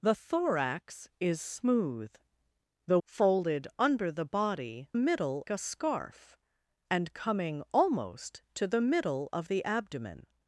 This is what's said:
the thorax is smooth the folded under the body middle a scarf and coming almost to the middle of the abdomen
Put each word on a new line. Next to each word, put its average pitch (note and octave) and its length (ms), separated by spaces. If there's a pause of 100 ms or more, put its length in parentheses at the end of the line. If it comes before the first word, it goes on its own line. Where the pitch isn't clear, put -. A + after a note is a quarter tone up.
the G#3+ 120
thorax F3+ 920 (100)
is E3+ 200
smooth D#3 680 (800)
the F3+ 160
folded F3 640 (140)
under A3+ 320
the D#3 140
body C#3+ 720
middle A3+ 540
a G#3 80
scarf - 800 (540)
and F3+ 240
coming F3 480 (100)
almost G#3 720 (120)
to G3+ 120
the A#3 140
middle A3 520
of E3 140
the G3 180
abdomen C#3 600 (200)